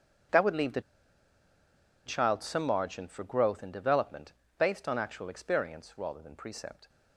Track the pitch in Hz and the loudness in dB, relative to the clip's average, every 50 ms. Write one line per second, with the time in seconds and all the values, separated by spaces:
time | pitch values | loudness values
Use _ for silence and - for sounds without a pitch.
0 | _ _ _ _ _ _ - 165 190 208 165 151 147 131 - 127 - _ _ _ | _ _ _ _ _ _ 6 6 6 6 2 2 0 0 0 -4 -4 _ _ _
1 | _ _ _ _ _ _ _ _ _ _ _ _ _ _ _ _ _ _ _ _ | _ _ _ _ _ _ _ _ _ _ _ _ _ _ _ _ _ _ _ _
2 | _ - - - 123 113 107 101 - - - 165 160 139 107 95 95 90 - - | _ -8 0 2 4 4 2 0 -2 -4 -4 -2 0 2 2 2 0 -2 -6 -10
3 | 92 87 - - 98 - - 127 120 107 101 - - 95 92 101 95 131 143 143 | -12 -12 -10 -12 -10 -2 2 4 4 4 4 -2 -10 -10 -10 -4 2 2 2 2
4 | 110 - - 71 76 - _ _ _ _ _ _ 160 185 196 - - 151 127 120 | 2 -2 -8 -16 -16 -18 _ _ _ _ _ _ 0 0 0 -4 -4 -2 -2 -2
5 | 110 - - - 98 90 92 - - - 175 151 101 82 80 78 - - - - | -2 -4 -6 -10 -10 -10 -10 -10 -4 -2 0 0 0 -2 -8 -14 -16 -16 -10 -6
6 | 95 82 73 76 80 76 73 - - 113 104 - - - - _ - _ _ _ | -6 -6 -6 -8 -14 -16 -16 -12 -12 -12 -12 -10 -12 -12 -14 _ -20 _ _ _
7 | _ _ _ | _ _ _